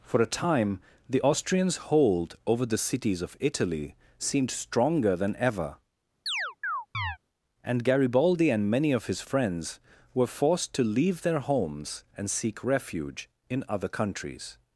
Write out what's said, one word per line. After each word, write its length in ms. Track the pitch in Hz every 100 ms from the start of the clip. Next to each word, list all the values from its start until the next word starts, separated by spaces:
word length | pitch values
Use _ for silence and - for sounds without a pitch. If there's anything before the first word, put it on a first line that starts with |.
For 200 | - 120
a 60 | 113
time 540 | - 175 143 104 95 - _ -
the 120 | 127
Austrians' 720 | 131 147 - 185 185 - -
hold 460 | 156 127 87 85 - -
over 180 | 117
the 120 | 123 107
cities 440 | - 131 110 90
of 160 | 87 -
Italy 560 | 143 - 101 78 71 - _ _
seemed 340 | - 143 127
stronger 640 | - - 120 135 165 107
than 200 | 87 98 -
ever, 400 | 123 101 76 - _ _ _ _ - - 659 - - 1077 906 - 960 784 _ _ _ _
and 200 | - 123
Garibaldi 680 | 117 135 131 127 175 180 165
and 200 | 110 104
many 220 | 120 156
of 160 | 123 -
his 140 | 95
friends 580 | - 135 117 85 82 - _ - _
were 140 | 123 123
forced 460 | - 147 175 -
to 100 | -
leave 400 | 113 107 180 175
their 160 | 175 160
homes 640 | 127 139 82 73 73 - _
and 160 | - 101
seek 320 | - 113 104
refuge 680 | 120 135 - 87 71 65 - _ _
in 140 | 127 -
other 220 | 101 92
countries. 680 | - 104 87 73 64 - - _